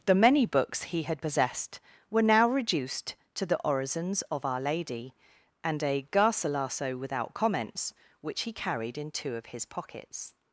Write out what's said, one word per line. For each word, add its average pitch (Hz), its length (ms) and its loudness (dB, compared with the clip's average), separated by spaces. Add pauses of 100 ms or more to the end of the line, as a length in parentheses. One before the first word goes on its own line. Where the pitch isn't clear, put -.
The 190 100 6
many 240 320 6
books - 360 2
he 165 200 -4
had 147 200 -4
possessed - 600 -2 (280)
were 220 140 2
now 220 260 6
reduced 226 680 -2 (180)
to 196 100 -2
the 170 200 0
"Orisons 151 680 -2
of 147 140 -4
Our 131 160 -2
Lady," 143 520 -4 (520)
and 156 180 0
a 139 300 0
"Garcilaso 147 840 0
without 127 380 -6
Comments," 170 580 -2 (280)
which - 220 -6
he 226 100 -6
carried 123 440 -4
in 151 140 -6
two 127 240 -6
of 113 120 -8
his - 180 -10
pockets. - 680 -12 (180)